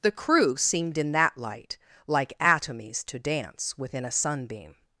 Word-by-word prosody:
The 210 - +3
crew 305 - +3
Seemed 165 +1 +1
in 150 -1 -1
that 160 -2 +3
light, 110 -4 -10 0.3
like 140 -3 0
atomies 125 -10 +2
to 130 - -9
dance 150 +2 -4
Within 130 -1 -8
a 125 - -8
sunbeam. 130 -8 -3
145 Hz, 155 wpm, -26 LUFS, 125-160 Hz, 0.3 s, The